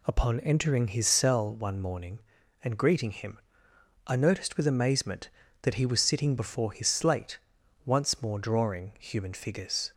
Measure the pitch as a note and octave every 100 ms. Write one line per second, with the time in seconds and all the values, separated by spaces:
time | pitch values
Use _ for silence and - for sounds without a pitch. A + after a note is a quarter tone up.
0 | - - B2 A#2+ - D#3 D#3 C3 A#2 A2
1 | G#2+ - C3 B2 G#2 A2 G#2 G2 F#2 F2+
2 | F2 G#2 _ _ _ _ B2 G#2+ C#3 F3
3 | A2 - G#2 - _ _ _ _ _ _
4 | - B2+ D3+ F#3 - - D3 B2+ B2+ C3+
5 | - F2+ - _ - _ - G#2 B2+ A#2
6 | - D3+ D3 B2 G#2+ - A2 - - -
7 | E3 B2+ - - _ _ _ _ B2+ C3+
8 | C#3 A#2+ A2 G#2 G#2 A2+ A2 F2+ F#2+ -
9 | - A2 F#2+ F#2+ - G2+ F#2 - -